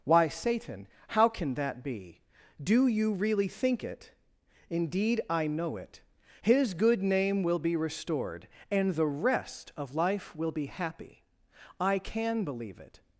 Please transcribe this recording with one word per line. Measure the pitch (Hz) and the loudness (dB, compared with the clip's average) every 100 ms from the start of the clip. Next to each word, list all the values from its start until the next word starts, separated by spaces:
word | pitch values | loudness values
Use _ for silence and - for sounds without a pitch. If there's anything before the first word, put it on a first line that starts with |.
"Why, | - 165 165 | 6 6 6
Satan, | - 240 233 - 95 92 - - | 0 -2 -2 -6 -12 -14 -20 -4
how | 214 226 | 4 4
can | - 151 | 4 -2
that | 127 143 127 | 0 -4 -4
be? | 131 113 90 - _ _ - - | -8 -8 -10 -18 _ _ -20 -10
Do | 143 233 262 | 2 4 4
you | 214 214 | 2 0
really | 196 214 208 202 | 2 2 2 0
think | - 262 247 | 0 0 0
it?" | 95 - - _ _ _ _ _ _ | -4 -8 -14 _ _ _ _ _ _
"Indeed, | 170 165 180 220 226 - | -2 0 0 0 0 0
I | 165 156 | -2 0
know | 151 170 104 | -2 -4 -6
it. | 87 - _ _ _ - | -10 -18 _ _ _ -4
His | - 262 254 | 4 4 4
good | 170 226 226 | 2 2 4
name | 190 190 196 202 | 2 2 2 0
will | 175 170 | 0 0
be | 160 170 | 0 0
restored, | 160 - - 147 101 85 - - - | -2 -4 -4 -2 -2 -8 -14 -20 -4
and | 196 190 | 0 0
the | 156 156 | 2 0
rest | 143 214 247 - - - - | 2 0 0 -4 -16 -16 -10
of | 135 143 | -6 -2
life | 175 202 - 151 | 0 -2 -6 -4
will | 160 | -4
be | 151 143 | -2 -6
happy." | - 170 - - - _ _ _ - - - | -6 -8 -8 -18 -18 _ _ _ -20 -20 -4
"I | 190 196 | 0 0
can | 185 220 226 226 | -2 -4 -2 -2
believe | 165 120 110 95 | -4 -6 -8 -12
it. | 67 - _ | -20 -20 _